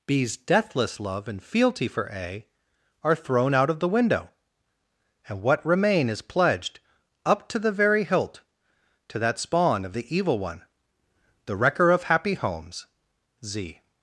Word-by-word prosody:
B's 130 -4 0
deathless 130 - 0
love 100 -1 -7
and 100 -5 -9
fealty 230 - +1
for - - -5
A 95 +2 -10 0.6
are 160 +2 +4
thrown 135 -4 0
out 130 +2 +4
of 165 -1 -1
the 175 - +1
window, 230 +5 +1 1.0
and 100 -3 -9
what 130 +8 +2
remain 175 - +3
is 105 -3 -5
pledged, - - 0 0.5
up 205 +4 +2
to 235 - -3
the 220 0 +1
very 210 +1 +4
hilt, 185 -3 -1 0.7
to 115 - -7
that 115 +1 0
spawn 170 - +1
of 95 - -12
the 120 +5 -8
Evil 180 - +1
One, 85 -4 -8 0.8
the - - -6
wrecker 175 -1 +4
of 180 0 +3
happy 170 +4 +2
homes, 85 - -7 0.6
Z. 100 -6 -8
140 Hz, 155 wpm, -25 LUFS, -, 1.0 s, are